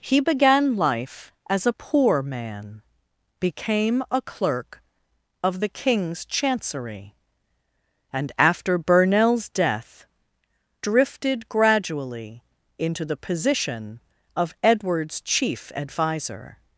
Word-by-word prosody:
He 270 +1 +3
began 275 -3 +4
life 135 - -2 0.2
as 195 +2 0
a 240 - +4
poor 245 - +2
man, 110 -5 -9 0.6
became 215 - 0
a 260 - +2
clerk - - -4 0.6
of 185 +1 -1
the 210 - -1
king's 190 -9 -1
Chancery, 120 - -3 1.0
and 135 0 -4
after 175 +3 +4
Burnell's 200 +7 +4
death 115 - -2 0.7
drifted 260 +2 +1
gradually 145 - 0 0.4
into 165 0 -3
the 155 -1 -3
position 135 - -2 0.4
of 175 -2 -2
Edward's 185 -9 +2
chief - - -1
adviser. 155 +1 -4
180 Hz, 95 wpm, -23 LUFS, 140-230 Hz, 1.0 s, began